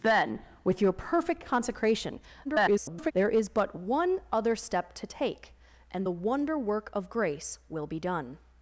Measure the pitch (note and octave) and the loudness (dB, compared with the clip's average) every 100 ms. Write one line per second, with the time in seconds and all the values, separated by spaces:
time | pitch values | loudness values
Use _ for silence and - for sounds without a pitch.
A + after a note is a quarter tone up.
0 | A3 G#3+ C#3 G#2+ - - F#3 F3+ G3 F3+ | 4 4 2 -4 -10 -4 -2 2 2 2
1 | - E4+ E4 E4 - A#3+ A#3 - A3 A3 | 0 0 2 -4 0 0 0 0 2 2
2 | D3+ - - - C#4 C#4 G3+ G#3 - E3+ | -2 -8 -16 -12 -2 2 4 4 0 -4
3 | D#4+ C#4 - A3 G#3 - G3 D#3+ F3+ C4+ | 0 2 4 2 2 0 0 -4 -2 0
4 | F4+ F#4 - A3 A3+ A3+ - F3+ - - | 2 0 0 0 0 -2 -2 -2 -4 -12
5 | G3+ - B3 - - - - - - F3+ | -12 -4 -4 -4 -16 -20 -20 -20 -8 -4
6 | F#3+ E3+ G3+ C4+ D4 D#4 G#3 G#3+ G#3+ G#3 | -4 -2 -2 0 0 -2 0 -2 -2 -8
7 | F#3 A#3 F#3+ D3 - - _ D#3 D3+ D#3+ | -4 -2 0 -2 -6 -8 _ -8 -6 -4
8 | F3 F3 B2 D3 - _ | -2 -2 -4 -14 -20 _